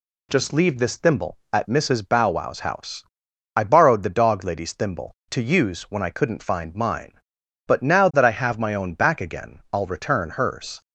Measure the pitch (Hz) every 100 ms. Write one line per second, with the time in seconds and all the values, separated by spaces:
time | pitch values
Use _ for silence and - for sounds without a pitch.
0 | _ _ _ 139 - 143 180 123 120 -
1 | 170 139 80 - _ 107 - 135 - 120
2 | 101 120 110 80 62 69 - - - -
3 | _ _ _ _ _ - 104 156 156 110
4 | 95 90 113 104 92 82 82 - 107 82
5 | 57 _ _ 139 117 180 107 82 - 104
6 | 90 - 127 98 - 90 82 92 113 80
7 | - _ _ _ _ _ - 127 131 185
8 | 190 143 123 107 127 110 110 104 92 85
9 | 147 165 82 71 57 - _ 101 92 87
10 | - 131 82 - 117 64 - - _